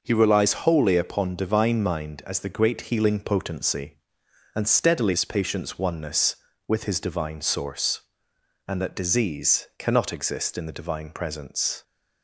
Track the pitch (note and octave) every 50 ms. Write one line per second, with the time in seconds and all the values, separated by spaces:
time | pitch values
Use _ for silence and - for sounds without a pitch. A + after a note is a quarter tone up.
0 | _ - A#2+ A2 A2 G#2+ G#2 G#2 G#2 G#2 - - - E3 E3 D#3 A#2+ G2 F2+ F2
1 | E2+ - - G2+ F#2+ F#2 F2+ F2 G2 F2+ G#2+ G#2+ A2 A#2 A#2 A2+ G#2 F#2+ E2+ D#2
2 | D2+ D2+ D2+ - - - F#2+ - - G2 - - A2 A#2 A#2+ - - - B2 A2
3 | A2 G#2+ G#2 G#2 - - - F#2 - - E2 C#2+ - - - D2 C#2 D2+ _ _
4 | _ _ _ _ _ _ _ _ _ _ _ G#2+ G#2 - - - - E3 E3+ C#3+
5 | A#2+ F#2+ F2+ - - - - G#2 F#2+ - - F#2+ D2 - - - F#2 F2+ E2+ D#2+
6 | D2+ D2+ D2+ - - - - _ _ _ _ _ _ - A2 G#2+ - A2 F#2 -
7 | - F#2 D#2+ F2 D#2+ D#2 D#2+ D#2+ D#2 - - - C#2+ C#2+ - - - - - -
8 | _ _ _ _ _ _ _ _ _ _ _ _ _ - F#2+ F2+ F#2 - - -
9 | F#2 F#2 F#2 A#2+ A2+ F2+ D2+ D2 C#2 - - - - _ _ _ - A#2 A#2+ B2
10 | A2 - F2+ - - - D2 - - - - F2+ E2 D#2+ D#2 - D#2 E2+ D#2+ D#2
11 | D#2 D#2 D#2+ - F2 D#2+ D2+ D2+ C#2 - - - - - - - _ _ _ _
12 | _ _ _ _